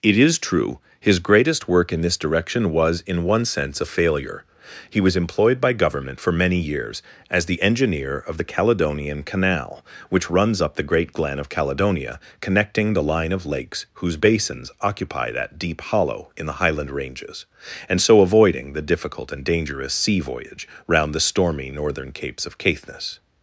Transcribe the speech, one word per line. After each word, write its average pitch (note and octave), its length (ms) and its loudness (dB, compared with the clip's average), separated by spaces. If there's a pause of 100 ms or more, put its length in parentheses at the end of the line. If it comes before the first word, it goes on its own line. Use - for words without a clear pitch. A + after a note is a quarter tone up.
It G#2+ 140 4
is D#3+ 220 4
true, C#2 400 -2 (200)
his G2 200 4
greatest A2+ 480 2
work F2+ 260 2
in E2 80 -2
this E2+ 160 0
direction E2 540 0
was E2 300 2
in F2 220 -2
one A2 220 2
sense C#2 380 -4
a - 40 -2
failure. D#2 600 -2 (440)
He G#2+ 120 0
was F#2+ 160 4
employed G#2+ 420 2
by B2+ 140 2
Government C#2+ 480 -2
for - 140 -2
many F2+ 260 2
years C#2+ 420 -6 (300)
as E2+ 160 0
the - 160 -2
engineer F#2 640 0
of D#2+ 80 -8
the - 80 -6
Caledonian D2 800 0
Canal, F#2 600 -2 (280)
which F#2 180 0
runs G2 320 2
up D#2 140 0
the D2+ 80 -4
Great D#2+ 320 0
Glen C#2+ 240 -4
of C#2+ 100 -8
Caledonia, D2 720 -2 (220)
connecting G#2 500 0
the F2+ 100 2
line D#2+ 300 0
of F#2 140 -4
lakes C#2 480 -6
whose E2+ 240 -4
basins G#2 640 2
occupy D#2+ 500 -4
that B1 300 -8
deep E2 200 -6
hollow D2+ 560 0
in E2 100 -8
the C#2+ 120 -6
Highland D2+ 320 0
ranges, C2+ 560 -10 (420)
and F#2+ 140 2
so A2 180 10
avoiding F2+ 520 6
the D2+ 100 -6
difficult D2 480 -4
and C#2 140 -10
dangerous C#2+ 500 -2
sea G#2 240 0
voyage C2 500 -8 (200)
round D#2 260 2
the D#2 60 -2
stormy D2+ 500 0
northern C#2 400 -6
capes - 360 -10
of - 120 -14
Caithness. - 640 -6 (240)